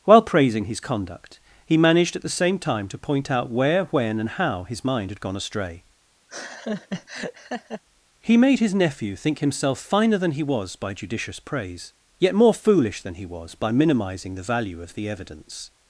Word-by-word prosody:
While 220 +3 +10
praising 130 - +2
his 115 0 -6
conduct, 90 -5 -8 0.2
he 160 - +2
managed 170 +2 +5
at - - -7
the - - -6
same 180 +2 +1
time 150 - -3
to - - -12
point 140 -1 -3
out 125 -3 -1
where, 140 +11 +2
when, 115 -10 -1
and 110 +1 -3
how 90 -4 -2
his 115 +5 -10
mind 125 -7 -2
had 100 - -14
gone 95 -1 -6
astray. 95 -3 -7 2.4
He 230 +1 +4
made 260 +1 +6
his 225 -4 +1
nephew 145 - 0
think 155 +5 -3
himself 140 -2 -1
finer 210 +1 +2
than 180 -3 0
he 155 +3 -4
was 120 -11 -3
by 100 0 -8
judicious - - -7
praise, 90 -2 -9 0.3
yet 185 +2 +3
more 225 -1 +7
foolish 170 - +2
than 95 -3 -10
he 95 0 -12
was 85 -2 -13
by 110 - -3
minimizing 100 - +1
the 95 - -11
value 95 -5 -4
of 85 0 -16
the 105 -1 -7
evidence. 95 -7 -12
120 Hz, 180 wpm, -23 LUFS, -, 2.4 s, While